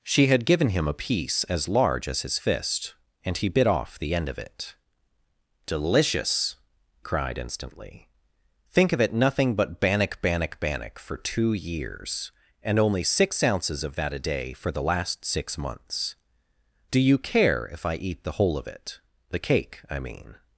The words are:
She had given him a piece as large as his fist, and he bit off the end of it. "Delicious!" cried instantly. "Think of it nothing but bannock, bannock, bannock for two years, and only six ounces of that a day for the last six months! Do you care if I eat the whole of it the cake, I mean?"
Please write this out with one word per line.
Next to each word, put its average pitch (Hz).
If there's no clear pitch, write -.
She -
had 127
given 165
him 87
a 73
piece -
as 85
large 90
as 65
his -
fist, -
and 90
he 101
bit 123
off 80
the 78
end 80
of 60
it. -
"Delicious!" 82
cried 67
instantly. -
"Think 180
of 127
it 110
nothing 127
but 87
bannock, 101
bannock, 85
bannock 65
for -
two 113
years, 82
and 107
only 104
six -
ounces 85
of 71
that 73
a 71
day 65
for -
the 73
last 87
six -
months! -
Do 131
you 135
care 85
if -
I 82
eat 90
the -
whole 87
of 65
it -
the 87
cake, -
I 71
mean?" 57